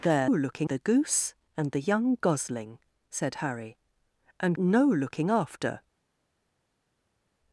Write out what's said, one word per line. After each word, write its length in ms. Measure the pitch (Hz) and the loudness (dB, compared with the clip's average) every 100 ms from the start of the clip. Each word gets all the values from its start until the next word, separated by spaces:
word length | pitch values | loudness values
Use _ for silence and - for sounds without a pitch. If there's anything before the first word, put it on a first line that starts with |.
"There 300 | 175 151 131 | 4 2 4
looking 420 | 202 135 - | 2 0 -4
the 160 | 151 135 | -4 -2
goose 540 | - 247 311 - - _ _ - | 2 2 2 -2 -4 _ _ -6
and 160 | 147 | -2
the 80 | 143 | -2
young 340 | 147 208 247 247 | 0 0 0 2
gosling," 580 | 190 143 - 117 110 117 _ _ _ | 2 0 -2 -8 -10 -18 _ _ _
said 260 | - 143 | -6 -4
Harry, 420 | - 147 120 110 - _ _ _ _ _ _ | -4 -6 -6 -10 -16 _ _ _ _ _ _
"and 180 | 180 175 | -2 2
no 300 | 180 220 285 | 4 4 4
looking 420 | 170 135 - 160 | 2 -2 -2 0
after. 540 | 226 165 - 127 110 _ _ _ _ _ _ _ _ _ _ _ _ _ _ _ _ _ | 0 -2 -4 -6 -6 _ _ _ _ _ _ _ _ _ _ _ _ _ _ _ _ _